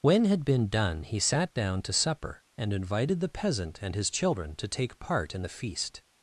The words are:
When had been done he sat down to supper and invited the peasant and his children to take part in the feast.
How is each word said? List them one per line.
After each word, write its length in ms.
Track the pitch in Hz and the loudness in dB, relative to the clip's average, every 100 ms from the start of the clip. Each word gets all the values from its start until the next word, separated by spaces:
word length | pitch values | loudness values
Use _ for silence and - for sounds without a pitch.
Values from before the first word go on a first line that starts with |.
When 220 | 143 202 | 8 6
had 180 | 214 196 | 6 4
been 240 | 143 131 107 | 4 4 4
done 360 | 110 101 80 | 2 2 0
he 160 | 76 107 | -4 0
sat 340 | - 143 180 | 2 2 0
down 300 | - 101 95 | -2 0 -2
to 100 | - | 0
supper 500 | 95 160 156 - 123 _ - | 0 0 -2 -8 -12 _ -6
and 160 | 104 | -2
invited 460 | 101 92 101 143 185 | -2 0 0 0 0
the 100 | 180 | -2
peasant 540 | - 208 113 82 - | -2 -2 -2 -4 -6
and 100 | 98 | -6
his 160 | 90 101 | -2 -2
children 460 | - 185 113 78 | 0 0 -2 -4
to 120 | 76 104 | -8 -8
take 300 | - 123 - | -4 -4 -6
part 380 | - 160 82 | -4 -2 -2
in 80 | 95 | -6
the 80 | 90 | -8
feast. 540 | - 117 - - - _ _ | -6 -8 -6 -8 -10 _ _